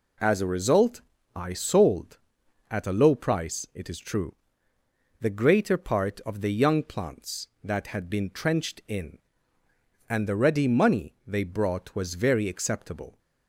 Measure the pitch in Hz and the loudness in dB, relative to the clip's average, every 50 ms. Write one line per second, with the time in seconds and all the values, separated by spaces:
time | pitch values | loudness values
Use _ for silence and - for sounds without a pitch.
0 | _ _ _ _ 110 107 107 95 98 92 90 90 92 113 147 196 233 233 - - | _ _ _ _ 0 0 2 2 0 -2 -2 -2 2 4 4 4 4 2 0 -8
1 | _ _ _ _ _ _ _ - 175 90 90 - - - - 190 208 156 98 82 | _ _ _ _ _ _ _ -10 -8 -8 -8 -6 -4 2 4 6 6 6 4 0
2 | - _ - _ _ _ _ _ _ _ _ _ _ _ 113 104 - 98 95 101 | -6 _ -20 _ _ _ _ _ _ _ _ _ _ _ -6 -4 -4 -2 2 6
3 | 135 156 143 - - - 110 90 82 80 - - - _ _ 90 90 - 87 - | 6 6 6 4 0 -2 -2 -2 -2 -6 -8 -10 -12 _ _ -12 -10 -10 -10 -12
4 | - - - 107 87 76 _ _ _ _ _ _ _ _ _ _ _ _ _ _ | -10 -6 -4 -4 -4 -4 _ _ _ _ _ _ _ _ _ _ _ _ _ _
5 | _ _ _ _ - 110 98 101 110 143 185 214 202 - - 175 _ - 120 101 | _ _ _ _ -4 -4 -2 2 4 4 4 4 2 0 -2 -2 _ -2 0 0
6 | 95 98 - - - - 104 101 98 104 101 107 135 151 156 156 151 - - 110 | 0 -2 -6 -8 -12 -10 -8 -4 -4 -2 2 2 4 4 4 2 -2 -4 -8 -8
7 | 90 78 69 - - - - - - _ _ _ - 98 104 101 - - - 104 | -8 -8 -10 -14 -14 -12 -12 -12 -12 _ _ _ -6 -4 -4 -4 -4 -4 -8 -8
8 | 90 87 104 104 98 92 _ - - 160 160 165 156 - - - _ - 107 98 | -6 -4 -4 -4 -4 -4 _ -4 -2 0 0 0 -2 -4 -12 -14 _ -8 -8 -8
9 | 82 71 73 - _ _ _ _ _ _ _ _ _ _ _ _ _ _ _ _ | -8 -8 -16 -20 _ _ _ _ _ _ _ _ _ _ _ _ _ _ _ _
10 | _ _ 113 110 107 98 101 101 123 156 156 147 143 127 120 127 196 240 175 104 | _ _ -2 -2 0 -2 0 2 2 2 4 2 2 2 4 4 4 4 4 2
11 | 73 76 _ _ _ - 98 104 101 87 95 107 107 95 90 92 _ - _ 104 | -4 -8 _ _ _ -4 -2 -2 -2 -2 -2 0 0 0 0 -4 _ -8 _ -6
12 | 95 87 87 87 110 135 131 110 107 95 87 - - - 110 - - - 85 - | -6 -6 -4 0 2 2 2 2 0 -4 -4 -4 -4 -4 -4 -4 -6 -14 -12 -12
13 | - 62 _ _ _ _ _ _ _ | -12 -16 _ _ _ _ _ _ _